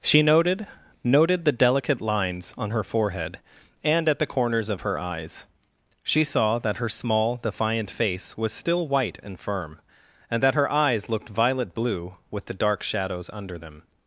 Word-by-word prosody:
She 150 0 +7
noted 175 +7 +4 0.4
noted 165 +7 +4
the 150 - +6
delicate 130 +2 +3
lines 95 -5 -2
on 105 - -3
her 110 -1 -1
forehead 100 -6 -2 0.4
and 160 +1 +3
at 150 - +1
the 155 - +1
corners 115 -5 0
of 100 -4 -3
her - - -2
eyes; 80 -3 -7 0.6
she 155 - +4
saw 115 -6 +1
that 110 -3 -2
her 120 -1 -2
small 115 +1 +1
defiant 110 -2 -2
face 95 -5 -3
was 110 -1 -1
still 170 +6 0
white 135 -4 0
and 95 -3 -11
firm, 85 -7 -6 0.5
and 115 +2 -1
that 135 0 +6
her 145 -1 +2
eyes 140 -9 +2
looked 110 +1 -3
violet 120 +4 +1
blue 95 -6 -3
with 105 -1 -7
the - - -6
dark 105 +1 0
shadows 90 -2 -2
under 95 -4 -8
them. 75 -2 -16
115 Hz, 175 wpm, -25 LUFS, 100-135 Hz, 0.6 s, She